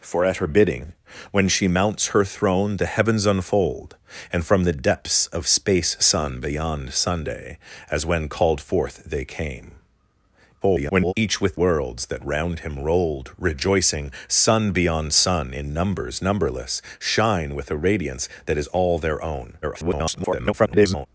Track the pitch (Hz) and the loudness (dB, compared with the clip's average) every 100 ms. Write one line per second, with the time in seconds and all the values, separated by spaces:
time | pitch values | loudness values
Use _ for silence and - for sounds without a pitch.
0 | - 87 92 90 87 73 95 62 71 - | -4 0 2 2 2 6 4 2 -8 -16
1 | - - - 101 95 - 95 87 104 98 | -20 -20 -2 2 4 4 2 4 2 0
2 | - 107 98 - 101 92 104 98 87 - | 0 2 2 0 2 2 0 -2 -2 0
3 | 107 110 101 98 90 104 82 62 - - | 2 2 2 0 0 0 0 -2 -12 -20
4 | _ - - 90 82 98 87 73 104 85 | _ -18 -4 -4 2 4 4 2 0 -2
5 | - - - 85 - - - 92 80 - | 0 -2 0 -4 0 0 2 2 0 0
6 | - 92 73 64 71 73 80 76 67 - | 2 2 -2 -4 -4 -4 -4 -4 -4 -4
7 | - 85 73 - - 76 - - - 76 | -2 -2 -4 -8 -12 -16 -18 -20 -4 -4
8 | 78 85 76 - 85 76 - 92 67 - | 0 -2 -2 0 2 2 0 -2 -2 -8
9 | - 73 65 - 80 60 - - _ _ | -8 -6 -6 -8 -8 -8 -16 -20 _ _
10 | _ _ _ _ _ _ 98 92 71 95 | _ _ _ _ _ _ 2 2 2 2
11 | 90 104 107 - 101 - 90 78 64 60 | 2 2 0 0 -2 2 2 2 -2 -8
12 | - 67 69 76 85 82 80 71 73 87 | -8 -8 -4 -2 -2 -4 -6 -4 0 2
13 | 85 71 65 - 87 71 90 98 85 76 | 2 -2 -10 -4 -4 0 2 2 2 -2
14 | 71 - - - - 110 107 92 85 80 | -6 -12 -4 0 4 4 2 2 2 0
15 | 78 - - 87 65 65 71 76 98 87 | 0 2 2 0 -2 -6 -4 0 0 0
16 | 62 - 90 101 76 64 62 - - - | -4 -2 0 2 0 -2 -6 -8 -10 -8
17 | - - 113 98 73 71 71 76 90 104 | -2 2 2 2 -2 -6 -4 0 2 2
18 | 73 65 - - - 76 71 90 90 85 | -2 -6 -10 -8 -2 -2 0 0 2 2
19 | 80 76 80 71 60 - 76 - 80 76 | 0 -2 -4 -6 -10 -8 -8 -4 -2 0
20 | 80 - 92 - - 101 107 95 98 90 | -2 -2 -2 -2 -2 2 4 6 4 2
21 | 67 | -4